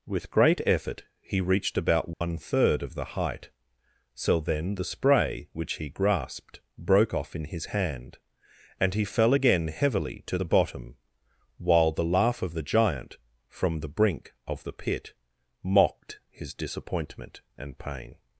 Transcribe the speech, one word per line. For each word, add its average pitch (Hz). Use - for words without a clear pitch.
With 98
great 120
effort -
he 95
reached 92
about 85
one 85
third 95
of 69
the 69
height; 80
so 87
then 80
the 90
spray 85
which 80
he 76
grasped -
broke 98
off 73
in 78
his 80
hand, 73
and 92
he 104
fell 117
again 107
heavily 87
to 92
the 90
bottom, 78
while 85
the 85
laugh 98
of 82
the 82
giant, 85
from 82
the 76
brink 87
of 73
the 69
pit, -
mocked 92
his -
disappointment -
and 67
pain. 65